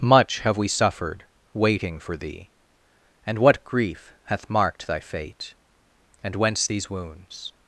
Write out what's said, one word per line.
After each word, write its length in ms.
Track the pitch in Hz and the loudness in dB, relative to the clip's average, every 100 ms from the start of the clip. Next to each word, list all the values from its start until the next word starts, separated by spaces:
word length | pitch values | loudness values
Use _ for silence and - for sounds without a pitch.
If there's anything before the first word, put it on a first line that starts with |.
Much 360 | 123 131 110 - | 8 6 6 -2
have 180 | 110 104 | 0 0
we 100 | 101 | -2
suffered 580 | - 107 - 82 76 - _ _ | 2 0 0 -8 -10 -18 _ _
waiting 460 | 107 107 104 92 80 | 0 2 2 -4 -8
for 200 | - 80 | -8 -8
thee! 320 | 76 85 95 _ _ _ _ _ _ _ - | -8 -12 -18 _ _ _ _ _ _ _ -6
And 100 | 110 | 6
what 280 | 131 - | 6 6
grief 480 | - 123 104 - - _ | 0 -2 -2 -4 -18 _
hath 240 | - 104 - | -6 -6 -2
marked 380 | 110 92 - - | 0 0 -2 -8
thy 140 | 78 | -8
fate? 540 | - 85 78 - - - _ _ _ _ _ _ | -6 -10 -10 -14 -18 -18 _ _ _ _ _ _
and 140 | 101 98 | -8 0
whence 300 | 110 104 - | 0 0 -4
these 220 | 104 - | -4 -6
wounds?" 640 | 95 85 78 92 - - _ | -10 -10 -14 -20 -18 -18 _